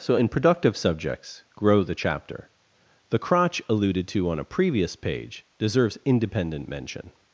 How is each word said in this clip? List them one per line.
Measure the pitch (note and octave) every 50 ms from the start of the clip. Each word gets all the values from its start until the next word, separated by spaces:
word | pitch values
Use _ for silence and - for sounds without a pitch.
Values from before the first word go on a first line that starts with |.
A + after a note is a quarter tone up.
So, | - - B2
in | A2 A#2+ A2
productive | - C#3 C3+ E3 F3 F3 - B2+ G#2
subjects, | - - F#2+ E2 D#2 E2 C#2+ A#1+ - - - - - _ _ _
grow | - G#2 G#2 G#2 G#2 F#2
the | E2 E2+
chapter. | - - F#2 D2+ D2 - - - - - _ _ _ _ _ _ _ _ _ _ _ _ _
The | - A#2
crotch | - - F3+ F3+ F3 E3+ - - -
alluded | - A2+ G#2+ G2+ G2 F2+ F#2 F2+
to | - - G#2 F2+ F2
on | E2 D2+
a | C#2
previous | _ - - F#3+ F#3 C#3+ G#2+ F2 E2 -
page | _ - G2 C#2+ A#1 A1+ - - - _ _ _
deserves | _ A2 G#2+ G2+ C3 B2 G#2 - - _
independent | C#3 B2+ A#2 A2+ G2 - A2 F2 D#2+ D#2 D2 C#2 -
mention. | C#2+ C#2+ - - - - - - _ _ _ _